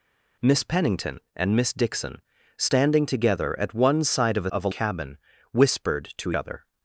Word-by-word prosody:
Miss 135 +2 +4
Pennington 145 - -1 0.2
and 100 +5 0
Miss 125 0 +2
Dixon, 120 -3 -3 0.4
standing 145 +3 +3
together 115 -7 0
at - - -4
one 135 +6 +3
side 115 -5 +2
of 95 - -2
a 95 - -4
of 100 +1 -4
a - - +2
cabin, 85 -9 -5 0.3
whispered 115 - +2
to - - -4
other. - - -5
115 Hz, 160 wpm, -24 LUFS, 100-135 Hz, 0.4 s, Miss